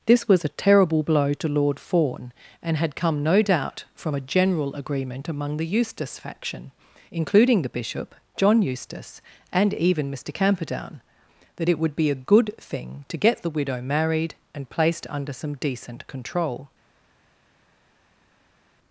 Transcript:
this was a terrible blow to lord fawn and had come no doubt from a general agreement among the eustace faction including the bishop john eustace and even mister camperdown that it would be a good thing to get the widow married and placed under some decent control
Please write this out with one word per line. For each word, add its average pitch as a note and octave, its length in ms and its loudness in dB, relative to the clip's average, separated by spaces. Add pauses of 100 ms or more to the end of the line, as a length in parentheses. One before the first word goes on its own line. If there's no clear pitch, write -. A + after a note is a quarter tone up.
this A#3+ 200 6
was F#3 160 6
a D3 60 -2
terrible F3 540 4
blow C#3+ 320 2
to - 120 -4
lord C#3+ 320 2
fawn C3 540 0 (300)
and E3 140 0
had D#3 180 -2
come D3+ 260 -2
no E3+ 220 4
doubt D3 500 -2
from D3 220 -4
a C#3 60 -4
general D#3+ 520 0
agreement C3+ 560 -6
among D3 280 -4
the D#3+ 100 -2
eustace F3+ 500 -4
faction - 540 -12 (400)
including G3+ 520 4
the B2 60 -4
bishop - 460 -6 (220)
john G#3+ 240 4
eustace - 580 -6 (320)
and G3 220 2
even D#3 360 0
mister C#3 220 -8
camperdown C#3+ 720 -2 (560)
that E3+ 120 0
it E3 80 2
would D#3 200 -2
be D#3 120 2
a C#3 60 0
good G#3 420 4
thing B2+ 520 -10
to D#3 80 -8
get F3 240 0
the E3+ 80 -4
widow C#3 320 -4
married D#3+ 540 -2 (180)
and C#3 160 -10
placed E3 400 0
under C#3 240 -6
some D3 220 -6
decent B2+ 520 -6
control C#3 640 -6 (2250)